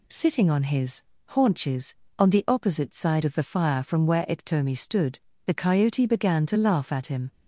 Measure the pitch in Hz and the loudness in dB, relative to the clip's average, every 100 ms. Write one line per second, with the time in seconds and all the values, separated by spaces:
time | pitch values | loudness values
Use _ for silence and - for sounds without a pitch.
0 | _ - 330 285 180 147 139 143 131 - | _ -2 0 2 2 2 0 0 -2 -6
1 | _ _ _ 262 254 175 143 127 - - | _ _ _ 2 2 2 -2 -4 -6 -10
2 | - - 196 202 - 247 190 156 139 - | -20 2 4 4 2 0 0 -2 -4 -2
3 | 170 156 151 - 143 180 160 131 131 160 | 0 0 0 -2 -4 -2 0 -2 -2 0
4 | 160 165 165 170 - 156 135 131 - 214 | 2 0 -2 -8 -4 -2 -2 -4 -4 -2
5 | 143 - _ _ - 170 180 190 226 - | -2 -4 _ _ -6 -2 0 2 2 0
6 | 240 226 196 160 151 214 214 165 135 139 | 0 0 0 0 0 0 2 0 -2 -6
7 | 131 131 127 _ | -4 -6 -6 _